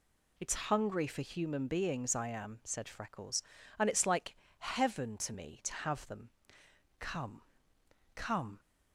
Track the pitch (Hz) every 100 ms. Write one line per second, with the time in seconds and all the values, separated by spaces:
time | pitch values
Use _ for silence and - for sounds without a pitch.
0 | _ _ _ _ - - - 214 214 185
1 | 147 - 135 175 160 143 131 165 190 127
2 | 123 123 117 113 104 113 - - 110 -
3 | 107 - 98 - - - - - 214 -
4 | 190 175 - - - _ - - 262 202
5 | 120 107 - 101 76 - - - 156 147
6 | - 104 113 _ - - - - _ _
7 | - 175 117 - - _ _ _ _ _
8 | _ - - 214 113 101 _ _ _